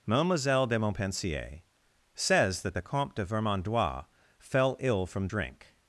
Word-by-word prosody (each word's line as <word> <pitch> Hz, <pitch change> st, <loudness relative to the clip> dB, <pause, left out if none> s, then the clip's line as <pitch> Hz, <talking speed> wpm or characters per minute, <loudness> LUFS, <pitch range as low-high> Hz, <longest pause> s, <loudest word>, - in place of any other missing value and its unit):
Mademoiselle 140 Hz, -5 st, +3 dB
de 115 Hz, 0 st, +2 dB
Montpensier 95 Hz, -, -3 dB, 0.5 s
says 95 Hz, -1 st, +4 dB
that -, -, -5 dB
the -, -, -3 dB
Comte 140 Hz, 0 st, -3 dB
de 110 Hz, -, -3 dB
Vermandois 105 Hz, -, -1 dB, 0.3 s
"fell 130 Hz, 0 st, +2 dB
ill 125 Hz, -9 st, +1 dB
from 95 Hz, +2 st, -4 dB
drink." 95 Hz, -, -6 dB
105 Hz, 130 wpm, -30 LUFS, 95-130 Hz, 0.5 s, says